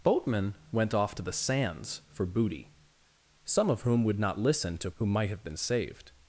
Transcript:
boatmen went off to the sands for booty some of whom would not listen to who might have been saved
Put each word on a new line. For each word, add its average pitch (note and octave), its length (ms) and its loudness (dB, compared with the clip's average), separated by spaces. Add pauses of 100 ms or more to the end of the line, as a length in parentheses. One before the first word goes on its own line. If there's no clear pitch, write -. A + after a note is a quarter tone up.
boatmen G#2+ 540 2 (140)
went A2+ 240 0
off G#2 200 0
to - 80 -6
the F2 100 -4
sands A#2 760 -2
for - 160 -2
booty F#2 460 -2 (720)
some G#3+ 260 2
of A#2 120 0
whom A#2+ 240 4
would G#2+ 140 2
not G2 200 0
listen G#2 380 2
to F2+ 180 -4
who A2+ 100 -2
might G2+ 240 2
have G#2+ 140 -6
been D#2+ 140 -8
saved - 540 -4 (160)